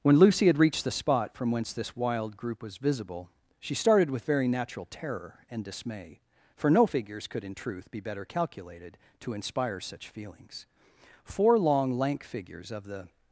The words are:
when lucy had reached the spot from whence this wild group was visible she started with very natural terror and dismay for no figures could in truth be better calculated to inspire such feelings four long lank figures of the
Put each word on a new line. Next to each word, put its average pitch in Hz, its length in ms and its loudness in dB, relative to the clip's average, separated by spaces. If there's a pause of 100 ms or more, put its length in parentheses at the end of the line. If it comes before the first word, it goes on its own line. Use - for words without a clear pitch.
when 143 140 8
lucy 190 300 8
had 160 100 6
reached 156 260 4
the 127 80 -2
spot 123 460 -2
from 120 140 -2
whence 117 220 -4
this - 220 -8
wild 117 400 -4
group 117 280 -8
was 104 160 -12
visible 98 520 -4 (300)
she - 140 -8
started 202 360 4
with 127 140 -4
very 139 240 2
natural 123 420 -4
terror 98 640 -10
and 113 100 -8
dismay 95 600 -12 (340)
for 151 140 0
no 208 160 6
figures 107 420 -4
could 107 180 -8
in 98 120 -10
truth 92 340 -10
be 110 100 -10
better 98 240 -10
calculated 87 760 -10 (220)
to 120 120 -8
inspire 104 460 -6
such - 300 -14
feelings - 580 -16 (560)
four 226 340 2
long 139 400 2
lank 139 260 -2
figures 90 460 -12
of 104 140 -10
the 98 240 -12 (240)